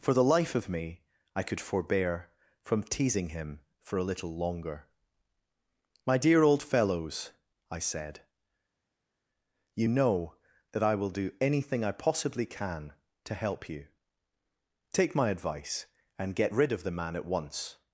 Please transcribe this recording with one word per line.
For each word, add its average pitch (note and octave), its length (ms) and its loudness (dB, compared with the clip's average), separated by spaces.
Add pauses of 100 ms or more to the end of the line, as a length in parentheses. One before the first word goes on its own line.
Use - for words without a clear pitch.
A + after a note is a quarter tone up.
For C3+ 140 2
the B2+ 80 6
life D#3 320 4
of A#2+ 120 0
me E2+ 360 -6 (320)
I F#2+ 80 0
could - 180 -4
forbear F2+ 680 0 (320)
from G#2+ 200 0
teasing A2+ 460 0
him D#2 300 -8 (200)
for - 180 -6
a F#2 60 0
little F2+ 320 -4
longer. E2 520 -4 (1200)
"My C3 100 4
dear D#3+ 240 6
old D3 220 6
fellows," F#2 720 0 (360)
I E2+ 80 -6
said, D2+ 440 -6 (1500)
"you A2+ 140 2
know A2+ 480 2 (360)
that G#2+ 120 0
I G#2+ 100 4
will G2+ 160 0
do F#2+ 320 -2
anything C#3 420 0
I G2+ 80 0
possibly A#2+ 540 -2
can D#2+ 480 -8 (300)
to - 100 -8
help G2 340 -4
you. D2 200 -10 (1040)
Take F3 220 2
my B2 160 4
advice D#2+ 560 -6 (300)
and F#2+ 180 -4
get G#2 180 2
rid B2+ 220 2
of F#2 100 -4
the F#2 80 -2
man E2+ 240 -4
at E2+ 100 -6
once. E2 520 -6 (160)